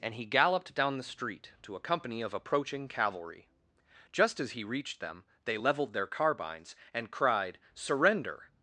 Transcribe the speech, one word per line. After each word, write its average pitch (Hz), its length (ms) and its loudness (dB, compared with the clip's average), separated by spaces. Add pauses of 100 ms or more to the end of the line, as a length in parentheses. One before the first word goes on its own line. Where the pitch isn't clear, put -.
And 110 140 -6
he 120 100 -8
galloped 147 480 2
down 139 240 2
the 127 60 -6
street - 480 -8 (100)
to 101 140 -10
a 90 40 -8
company 123 420 -2
of 107 120 -4
approaching 139 540 -2
cavalry. 87 600 -2 (640)
Just 226 280 4
as 127 120 -2
he 117 120 -8
reached 123 360 -6
them, 85 240 -8 (220)
they 110 120 -2
leveled 131 380 2
their 98 140 0
carbines, 82 680 -2 (180)
and 117 180 -6
cried: 104 480 2 (160)
"Surrender!" 147 720 2 (140)